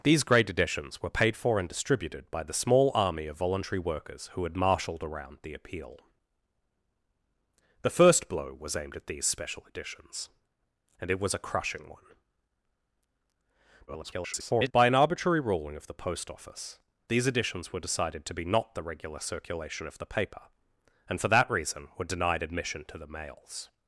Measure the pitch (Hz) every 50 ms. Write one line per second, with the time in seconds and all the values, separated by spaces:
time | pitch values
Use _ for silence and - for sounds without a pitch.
0 | - 143 160 156 - - 123 117 113 101 90 92 87 - - - 73 67 - -
1 | - 85 - - 110 113 107 - - 123 113 101 90 82 - - - - 143 101
2 | 85 78 - 71 - _ - 80 78 78 - - - 120 123 131 135 139 - 107
3 | 101 92 82 80 78 78 73 - 90 90 95 95 92 - 104 95 82 85 78 76
4 | - - 67 67 - - - 95 90 82 82 92 92 95 92 87 - - 82 82
5 | 82 76 78 73 69 67 71 - - 78 73 - _ - - 82 71 60 60 -
6 | _ _ _ _ _ _ _ _ _ _ _ _ _ _ _ _ _ _ _ _
7 | _ _ _ _ _ _ _ _ _ _ _ _ _ _ _ _ - 127 - -
8 | 175 180 165 - - _ 95 80 71 67 67 67 78 76 - 85 76 69 73 -
9 | _ - 78 71 67 - - - 78 - - - - - _ - 76 - - -
10 | - - - - - - _ _ _ _ _ _ _ _ _ _ _ _ _ _
11 | 90 87 92 95 101 95 - 87 - - - 95 - - - 76 76 71 73 -
12 | _ - - _ _ _ _ _ _ _ _ _ _ _ _ _ _ _ _ _
13 | _ _ _ _ _ _ _ _ _ _ _ _ _ _ _ - - - 69 78
14 | 78 - - 92 87 - - - - - 127 113 - 131 - 120 120 123 127 131
15 | 143 156 175 - - 180 170 156 135 110 95 80 76 73 73 73 - - - -
16 | - 92 82 - - - 78 - - - - - - - - _ _ _ _ _
17 | _ - 117 120 123 135 120 123 107 - - 92 82 - - 90 80 87 - -
18 | 87 80 78 78 - - 82 85 85 87 104 110 - _ _ 95 80 82 80 76
19 | - 80 76 73 - - 87 78 - - 87 82 78 78 - - 82 73 - -
20 | - _ - 110 98 - - - - - _ _ _ _ _ _ _ _ _ _
21 | _ - 95 87 - 104 107 120 127 - 120 90 76 - - 73 73 - - -
22 | 90 78 95 87 90 87 85 80 80 78 85 87 80 - - 76 76 - - 80
23 | 78 73 76 78 78 71 62 - _ - - - - - _ _ _